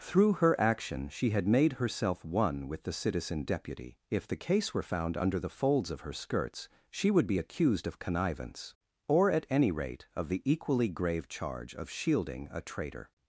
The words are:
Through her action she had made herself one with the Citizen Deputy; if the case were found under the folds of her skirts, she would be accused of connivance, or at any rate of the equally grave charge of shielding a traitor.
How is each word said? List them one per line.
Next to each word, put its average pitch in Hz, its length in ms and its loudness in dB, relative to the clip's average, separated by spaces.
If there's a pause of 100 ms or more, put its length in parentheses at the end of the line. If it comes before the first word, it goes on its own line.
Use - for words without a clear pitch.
Through 208 300 6
her 165 260 2
action 76 500 0
she 117 200 0
had 101 180 2
made 135 260 6
herself 110 520 -2
one 80 420 0
with 76 160 -8
the 90 80 -4
Citizen 85 520 -2
Deputy; 65 540 -6 (120)
if 104 180 -2
the - 80 -2
case 196 380 -2
were 95 80 -2
found 85 340 -2
under 92 240 0
the 92 80 -4
folds 135 440 0
of 73 100 -6
her 73 100 -10
skirts, - 560 -4 (220)
she - 220 0
would 165 160 4
be 95 100 2
accused 110 500 0
of - 140 -6
connivance, 85 720 -4 (340)
or 185 220 4
at - 200 0
any 135 200 4
rate 69 460 -4
of 78 140 -4
the 90 140 0
equally 131 440 2
grave 85 400 -2
charge 62 480 -8
of 78 140 -8
shielding 80 600 -2
a 82 120 -6
traitor. 67 480 -8 (180)